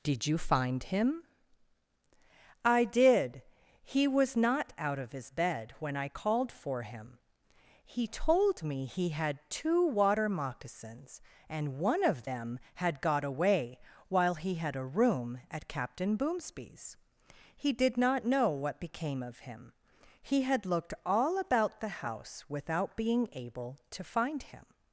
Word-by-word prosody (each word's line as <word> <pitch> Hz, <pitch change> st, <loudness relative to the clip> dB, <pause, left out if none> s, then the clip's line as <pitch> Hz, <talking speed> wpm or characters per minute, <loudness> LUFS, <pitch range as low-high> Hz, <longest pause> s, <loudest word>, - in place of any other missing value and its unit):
"Did 140 Hz, -6 st, 0 dB
you 155 Hz, +2 st, +2 dB
find 130 Hz, -5 st, +1 dB
him?" 250 Hz, -, 0 dB, 1.4 s
"I 240 Hz, 0 st, +7 dB
did; 235 Hz, -, +5 dB, 0.4 s
he 275 Hz, +1 st, +2 dB
was 270 Hz, -1 st, +3 dB
not 240 Hz, +5 st, +2 dB
out 145 Hz, -2 st, -2 dB
of 130 Hz, -4 st, -7 dB
his 135 Hz, -3 st, -10 dB
bed 135 Hz, -6 st, -2 dB
when 150 Hz, -2 st, -4 dB
I 140 Hz, 0 st, -3 dB
called 225 Hz, -, 0 dB
for 135 Hz, -5 st, -5 dB
him. 120 Hz, +2 st, -13 dB, 0.7 s
He 240 Hz, -2 st, -3 dB
told 350 Hz, -, +2 dB
me 140 Hz, -3 st, -3 dB
he 175 Hz, +7 st, -2 dB
had 150 Hz, -3 st, -2 dB
two 340 Hz, +3 st, +2 dB
water 210 Hz, -6 st, +4 dB
moccasins, 130 Hz, -, -7 dB, 0.3 s
and 150 Hz, -4 st, -5 dB
one 210 Hz, -, +2 dB
of 120 Hz, -, +2 dB
them 120 Hz, 0 st, -6 dB
had 175 Hz, -6 st, -1 dB
got 145 Hz, -2 st, +1 dB
away 140 Hz, -3 st, +1 dB, 0.3 s
while 180 Hz, -2 st, +3 dB
he 185 Hz, +3 st, -4 dB
had 155 Hz, -4 st, -4 dB
a 130 Hz, -, -4 dB
room 130 Hz, -, +1 dB
at 155 Hz, -, -9 dB
Captain 185 Hz, +12 st, -2 dB
Boomsby's. 315 Hz, +7 st, -6 dB, 0.6 s
He 290 Hz, -1 st, +1 dB
did 255 Hz, 0 st, +2 dB
not 250 Hz, -1 st, +3 dB
know 250 Hz, -3 st, +4 dB
what 145 Hz, 0 st, -4 dB
became 155 Hz, -6 st, -5 dB
of 120 Hz, 0 st, -11 dB
him. 120 Hz, 0 st, -15 dB, 0.5 s
He 275 Hz, -1 st, +2 dB
had 260 Hz, -4 st, +1 dB
looked 170 Hz, -2 st, -2 dB
all 255 Hz, -, +2 dB
about 245 Hz, -, +1 dB
the 215 Hz, -4 st, -6 dB
house 110 Hz, -2 st, -8 dB
without 160 Hz, +6 st, -3 dB
being 230 Hz, +1 st, +1 dB
able 125 Hz, 0 st, -9 dB
to 185 Hz, -, -9 dB
find 250 Hz, +7 st, -1 dB
him." -, -, -19 dB
175 Hz, 150 wpm, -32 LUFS, -, 1.4 s, I